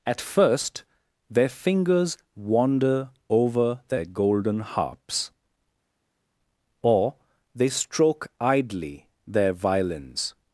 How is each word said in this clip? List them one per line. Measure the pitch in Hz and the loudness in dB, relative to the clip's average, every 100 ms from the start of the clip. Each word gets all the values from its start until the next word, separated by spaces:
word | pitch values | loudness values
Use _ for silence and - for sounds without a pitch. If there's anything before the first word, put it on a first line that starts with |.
'At | - 120 | -4 -6
first | - - 165 127 - - _ _ _ _ _ | -2 2 4 2 -4 -10 _ _ _ _ _
their | 117 131 | 2 2
fingers | - 185 190 180 180 175 - _ | 0 -2 0 2 0 0 -6 _
wander | - 104 113 131 135 135 135 131 _ _ | -12 0 2 2 2 0 0 -6 _ _
over | 110 120 120 120 123 _ | 2 2 2 0 -2 _
their | 127 | -6
golden | 85 92 101 104 104 107 | -6 0 2 2 0 -4
harps, | 107 - 71 62 - - - _ _ _ _ _ _ _ _ _ _ _ _ _ _ _ | -4 -4 -4 -8 -10 -8 -8 _ _ _ _ _ _ _ _ _ _ _ _ _ _ _
or | 117 104 113 - _ _ _ | 2 2 2 -4 _ _ _
they | 120 127 | -2 -2
stroke | 127 - - 156 151 - _ | -2 -6 2 2 2 -10 _
idly | 120 139 123 95 76 71 _ _ - | 0 0 0 -6 -8 -14 _ _ -4
their | 104 98 | 0 0
violins. | 90 95 95 92 78 65 62 - _ _ | 0 0 0 -2 -6 -10 -10 -10 _ _